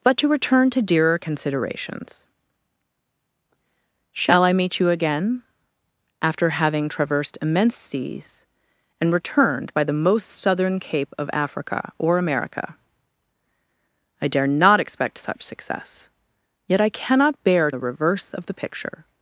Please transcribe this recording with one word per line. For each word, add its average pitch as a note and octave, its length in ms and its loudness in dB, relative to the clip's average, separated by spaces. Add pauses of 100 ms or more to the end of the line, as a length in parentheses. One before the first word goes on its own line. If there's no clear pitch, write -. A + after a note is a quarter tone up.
But C4 140 4
to D4 100 0
return C4 440 2
to C4 100 0
dearer E3 380 2
considerations. - 1040 -8 (1900)
Shall F3+ 320 4
I F3+ 80 4
meet F#3 280 0
you F3+ 100 4
again, F3 540 -2 (800)
after D#3+ 260 0
having D3+ 400 0
traversed D3 520 -2
immense F3 340 2
seas, - 680 -10 (540)
and E3+ 140 2
returned E3+ 600 2
by D3+ 100 2
the D3 100 0
most F3+ 320 2
southern F#3 540 -2
cape C#3+ 380 -4
of D3 140 -4
Africa - 680 -4
or E3+ 180 2
America? - 580 -4 (1400)
I D3 80 -2
dare C#3 200 0
not F3 320 4
expect - 380 -6
such - 260 -10
success, - 680 -12 (580)
yet F#3+ 140 2
I G#3+ 80 2
cannot C#4 560 0
bear E3+ 280 4
the C3 100 -6
reverse D3 540 -2
of - 140 -10
the F#3+ 60 -8
picture. - 540 -10 (140)